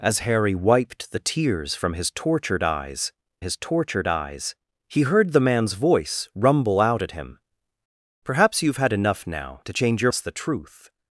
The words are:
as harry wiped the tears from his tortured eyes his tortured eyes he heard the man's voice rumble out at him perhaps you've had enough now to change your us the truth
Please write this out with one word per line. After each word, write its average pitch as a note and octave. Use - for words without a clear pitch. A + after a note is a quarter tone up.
as G#2
harry G#2+
wiped A2+
the -
tears G2
from F2
his E2+
tortured D3
eyes C#2+
his F2
tortured D#3
eyes C#2+
he D3
heard F3+
the C#3+
man's A#2
voice G#2+
rumble A2+
out A2+
at F2+
him C#2
perhaps E3+
you've D3
had C3
enough G2+
now C2+
to -
change A#2
your B2
us B2
the -
truth -